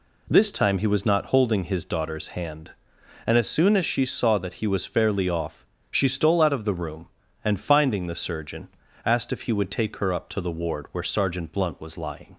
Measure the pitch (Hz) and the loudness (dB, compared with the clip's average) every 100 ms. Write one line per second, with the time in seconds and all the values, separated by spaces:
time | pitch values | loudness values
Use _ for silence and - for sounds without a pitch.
0 | _ _ - 147 220 - 104 98 104 101 | _ _ 2 2 2 0 2 2 2 2
1 | 110 101 - 131 123 104 85 92 - 85 | 2 0 2 2 2 0 0 -4 -2 -4
2 | 78 78 - - 82 78 80 - _ _ | -2 -6 -6 -6 -6 -8 -14 -20 _ _
3 | - - - 117 113 - 185 208 160 - | -20 -8 2 2 2 2 4 4 0 0
4 | 131 - 117 104 90 - 107 95 - 117 | -2 0 2 2 -2 -4 0 0 0 2
5 | 110 101 92 85 78 - _ _ _ - | 2 2 0 0 -4 -10 _ _ _ 0
6 | - - 156 170 156 123 104 87 82 78 | 0 2 2 4 2 2 -2 -2 -4 -6
7 | 85 _ _ _ 107 98 - 147 143 104 | -16 _ _ _ -2 -2 4 4 4 0
8 | 87 85 - 80 76 82 90 _ _ - | -2 -4 -4 -6 -6 -10 -12 _ _ -6
9 | - 120 - 113 - 104 98 - 107 - | -2 0 -2 -6 -2 0 0 0 -2 0
10 | 98 87 - - 87 82 85 76 73 90 | 0 0 -4 -4 -4 -2 -2 -4 -4 -6
11 | - - 95 87 82 101 92 - 80 - | -2 0 0 -2 -4 -2 -2 -4 -12 -8
12 | 76 73 - | -8 -8 -14